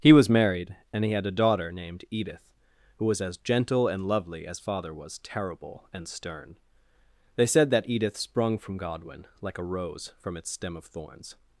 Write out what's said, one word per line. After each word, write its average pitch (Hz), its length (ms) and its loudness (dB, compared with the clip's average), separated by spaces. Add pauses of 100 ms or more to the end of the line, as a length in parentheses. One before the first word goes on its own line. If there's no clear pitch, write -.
He 151 100 10
was 139 180 12
married, 98 460 2 (160)
and 107 140 -2
he 107 60 0
had 101 160 -2
a 101 40 -2
daughter 95 400 2
named 87 380 -12
Edith, 101 400 -8 (480)
who 110 80 -4
was 107 160 0
as 92 160 -6
gentle 123 500 2
and 95 200 -2
lovely 85 400 -4
as 87 120 -12
father 87 360 -6
was 76 240 -14
terrible - 720 -10
and 87 140 -12
stern. 82 500 -14 (760)
They 120 100 4
said 151 240 4
that 117 180 0
Edith 110 300 -2
sprung 113 400 -2
from 98 200 -10
Godwin 85 500 -10 (140)
like 95 180 -8
a 90 40 -6
rose 90 560 -8
from 87 180 -8
its 82 120 -10
stem 87 260 -8
of 82 100 -14
thorns. 78 500 -14 (240)